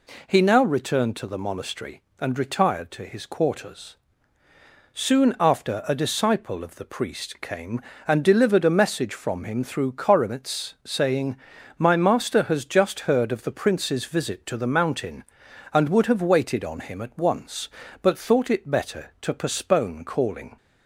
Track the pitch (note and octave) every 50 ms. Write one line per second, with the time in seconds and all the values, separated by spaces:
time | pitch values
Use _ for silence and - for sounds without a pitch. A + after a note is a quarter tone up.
0 | _ - - - - - - F#3+ F#3 F#3+ G#3+ B3+ C4 F#3+ C#3+ B2+ - - D3 C3+
1 | B2 A2+ A2+ - - G2 G#2 G2 G2 G2+ F#2+ F#2 - - - - - C#2+ C#2+ -
2 | _ _ _ _ D3 C3 B2+ C#3 C3 C3 - - F#3+ F3 G#2 E2 F2 - - -
3 | F#2+ F2+ - G#2+ - _ - - E3 C#3+ G#2+ - - - - - - - - _
4 | _ _ _ _ _ _ _ _ _ _ _ _ - - _ _ _ _ _ -
5 | - - C4 C4+ C4+ B3 F#3 - F3 D#3+ D3 - - - G#2 G#2 - - D3 C3+
6 | D3+ - - - - G#3+ A3+ - - - G2+ E2+ F2 F2 - - G2 _ - -
7 | B2 - - - - - - _ - - G2+ E2 E2 F#2 A2+ B2 - - - -
8 | - - D#3 D3+ C#3+ F#3+ G3 A3 C4 A#3 G3+ F#3 E3 E3 D#3+ F#3+ G#3 - - -
9 | C3 G#2+ - - - - F#2 F2 F2+ G2+ G#2+ A#2+ B2+ - - D3 C#3 C3 B2+ -
10 | - - G3+ F3 A#2+ G2 A#2 C3+ - - - - - - - _ _ - - -
11 | D3 C3 C3 C3+ C3+ C3+ C3 - - - - - - - - _ D#3+ E3+ F3 E3+
12 | F3 F#3+ A3+ A#3+ - - - A3 D#3 - D#3+ C#3+ B2 _ - F#3+ G3 - - -
13 | - - C#3+ B2+ A#2 A2 B2 A2+ - C3+ - - - G#3 F#3+ - - - C#3 B2+
14 | - - - E3+ C#3 A#2 F#2 - _ - B2+ A2+ B2 A#2+ C#3 E3 F3 E3 C3+ -
15 | - F2 - B2 - _ _ _ _ - - - - - - D3+ D3+ C#3+ F3+ A3+
16 | A3 A3 A#3+ G3 F3+ F3 F#3 D#3+ - - - G#2+ F#2 D#2+ D#2+ E2+ - - F#2+ F#2
17 | A2+ - _ - E3 F3 G#2+ - - - - - - - - - - - - -
18 | - F#3 E3 - - - A3+ B3+ B3 - A3+ - _ C#3+ C#3 B2+ - - - D#2+
19 | D#2 - _ _ - - C#3+ - - C#3+ - - - _ F#3 E3 A#2 F2+ D#2+ D#2
20 | E2 - - D3 C3 G#2+ E2+ C#2+ - - - _ _ _ _ _ _